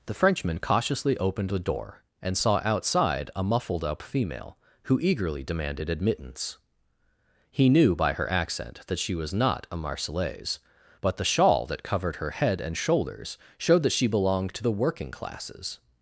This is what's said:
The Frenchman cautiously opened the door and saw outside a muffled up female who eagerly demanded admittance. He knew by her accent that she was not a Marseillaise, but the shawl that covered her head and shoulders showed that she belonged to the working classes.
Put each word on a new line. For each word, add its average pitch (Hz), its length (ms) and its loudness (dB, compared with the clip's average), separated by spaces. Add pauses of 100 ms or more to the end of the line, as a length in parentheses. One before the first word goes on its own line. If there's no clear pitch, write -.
The 110 60 -4
Frenchman 104 460 2
cautiously 131 580 0
opened 95 340 0
the 98 80 0
door 58 420 -4 (200)
and 95 160 -2
saw 104 260 2
outside 101 720 0
a - 80 -2
muffled 95 400 0
up 76 180 -4
female 80 560 -6 (260)
who 131 160 2
eagerly 95 440 0
demanded 76 460 -4
admittance. 82 680 -4 (920)
He 131 180 6
knew 131 260 8
by 76 180 2
her 73 180 -4
accent 82 560 -4
that 87 120 -2
she - 140 -4
was 80 200 -4
not 107 380 0
a 87 60 -6
Marseillaise, 76 840 -6 (400)
but 95 160 0
the - 80 -4
shawl 101 420 4
that 71 160 -6
covered 90 340 -2
her 76 140 -4
head 101 300 0
and 80 160 -4
shoulders - 600 -2 (180)
showed 170 280 4
that 127 80 4
she - 140 2
belonged 95 480 2
to - 80 -10
the 117 100 2
working 104 380 -2
classes. - 680 -12 (220)